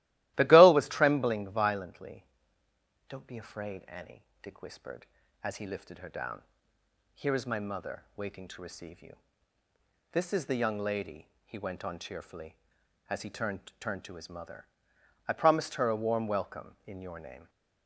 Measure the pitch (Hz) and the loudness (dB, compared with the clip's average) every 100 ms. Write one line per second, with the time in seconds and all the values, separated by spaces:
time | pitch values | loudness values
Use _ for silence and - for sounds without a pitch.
0 | _ _ _ - 131 160 180 147 - - | _ _ _ -2 10 12 12 12 2 2
1 | 147 147 123 107 98 107 107 101 90 - | 2 4 0 -2 -4 0 0 0 -8 -14
2 | 92 85 _ _ _ _ _ _ _ _ | -18 -18 _ _ _ _ _ _ _ _
3 | _ 135 135 117 104 107 104 95 - 87 | _ -16 -12 -12 -10 -8 -8 -8 -12 -14
4 | 85 - _ _ 101 - - - - 60 | -14 -20 _ _ -18 -14 -16 -14 -14 -14
5 | - _ _ _ 104 - 101 95 - 87 | -16 _ _ _ -10 -8 -8 -10 -10 -16
6 | 90 78 62 52 - _ _ _ _ _ | -12 -8 -8 -10 -16 _ _ _ _ _
7 | _ - 143 135 123 110 101 98 82 - | _ -8 -4 -4 -4 -6 -6 -8 -10 -14
8 | - - 101 98 92 - 87 - 82 - | -16 -10 -10 -10 -16 -14 -14 -14 -16 -16
9 | - - _ _ _ _ _ _ _ _ | -20 -20 _ _ _ _ _ _ _ _
10 | _ 165 180 196 139 127 113 104 104 104 | _ -4 -2 -6 -2 0 0 0 -2 -4
11 | 92 76 - _ _ 110 98 90 95 85 | -6 -12 -20 _ _ -8 -8 -6 -8 -8
12 | - 90 - 85 80 - _ _ _ _ | -10 -12 -12 -14 -14 -18 _ _ _ _
13 | _ 98 107 - 110 98 - _ 117 95 | _ -8 -8 -6 -6 -6 -12 _ -10 -10
14 | - 87 - 85 85 - - _ _ _ | -12 -16 -14 -14 -14 -16 -20 _ _ _
15 | _ _ - - 160 156 - - 120 107 | _ _ -8 4 4 4 -2 -2 -2 0
16 | 110 113 110 101 92 - - - - 95 | 0 -2 0 -2 -4 -12 -16 -20 -16 -12
17 | 92 82 71 64 82 _ _ _ | -12 -12 -14 -18 -20 _ _ _